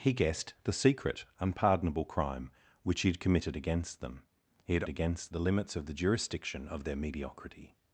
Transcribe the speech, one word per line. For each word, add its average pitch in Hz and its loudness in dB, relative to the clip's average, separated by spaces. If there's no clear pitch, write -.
He 135 4
guessed 82 0
the 101 0
secret - 2
unpardonable 90 2
crime 67 -2
which - 0
he 101 6
had 87 0
committed 90 2
against 85 -2
them; 64 -10
he 87 0
had 87 2
against 82 -2
the 85 -2
limits 95 0
of 78 -4
the 76 -8
jurisdiction 80 -2
of 73 -8
their 73 -4
mediocrity. 73 -8